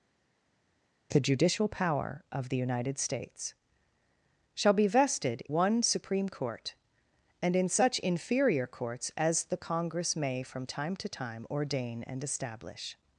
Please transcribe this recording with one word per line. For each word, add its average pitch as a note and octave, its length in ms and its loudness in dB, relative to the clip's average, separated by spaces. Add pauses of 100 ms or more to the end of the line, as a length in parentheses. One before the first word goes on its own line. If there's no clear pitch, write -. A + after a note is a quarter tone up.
(1120)
The D3 80 6
judicial D#3 480 4
Power - 640 -2
of C3 160 -4
the C3 80 0
United B2+ 420 0
States, - 560 -6 (1000)
shall G#3 160 6
be G#3 160 6
vested F#3+ 600 2
one G3 360 2
supreme G3 440 0
Court, - 460 -6 (640)
and F3+ 160 2
in F#3 120 4
such B3 320 2
inferior F3+ 640 2
Courts - 500 -6
as D#3+ 280 2
the - 120 -2
Congress E3 600 -2
may C3 260 -2
from C3 240 -8
time D#3+ 300 -4
to - 120 -8
time A2+ 400 -8
ordain C3 600 -2
and C3 160 -6
establish. - 760 -8 (200)